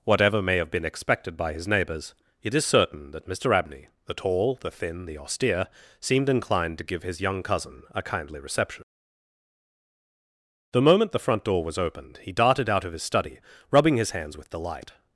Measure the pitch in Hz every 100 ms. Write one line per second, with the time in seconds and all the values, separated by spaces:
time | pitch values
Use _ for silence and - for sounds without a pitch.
0 | - 101 104 107 92 92 80 87 82 -
1 | - 120 - 82 82 80 90 104 87 80
2 | - _ _ _ 110 139 - 127 87 73
3 | 71 78 - 92 131 95 80 69 - _
4 | - - 95 90 117 127 85 - 87 85
5 | 87 76 76 - 127 90 - - - _
6 | - 131 139 127 - 95 82 82 82 90
7 | 90 85 95 95 92 92 - - - 98
8 | - 90 73 73 71 - 104 - - _
9 | _ _ _ _ _ _ _ _ _ _
10 | _ _ _ _ _ _ _ 123 143 196
11 | 220 120 - 110 - 92 80 87 85 -
12 | 67 - - 90 120 131 110 98 92 82
13 | - 107 - - - - _ 139 156 123
14 | 110 92 76 76 - 82 85 71 - _
15 | _